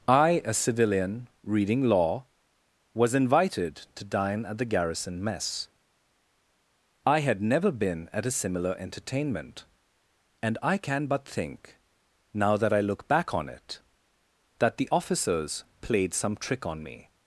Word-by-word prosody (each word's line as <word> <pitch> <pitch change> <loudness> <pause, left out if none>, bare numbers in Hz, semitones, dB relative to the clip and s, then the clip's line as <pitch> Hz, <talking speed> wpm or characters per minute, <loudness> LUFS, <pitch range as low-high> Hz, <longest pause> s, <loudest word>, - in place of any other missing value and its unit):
I, 155 +6 +7
a 110 - -2
civilian, 110 -1 +2 0.2
reading 105 +5 +1
law, 120 -4 +3 0.7
was 120 +1 +3
invited 130 - +2
to - - -10
dine 100 +2 -2
at 105 -1 -8
the 125 - -1
garrison 90 -3 -2
mess. 105 -4 -3 1.4
I 150 - +6
had 120 -9 +1
never 165 - +3
been 85 - -3
at - - -3
a 125 - 0
similar 90 -6 -1
entertainment, 100 - -6 0.8
and 110 0 -1
I 190 +3 +2
can 140 -5 -2
but 140 -1 -1
think, - - -8 0.6
now 105 0 +3
that 110 0 +2
I 105 - +5
look 100 -1 -3
back - - +2
on - - -2
it, - - -12 0.8
that - - +3
the 135 - -2
officers 165 - 0 0.2
played 95 -3 0
some 105 0 0
trick 130 -5 -4
on 80 -2 -6
me. 75 - -15
110 Hz, 145 wpm, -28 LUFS, 95-135 Hz, 1.4 s, I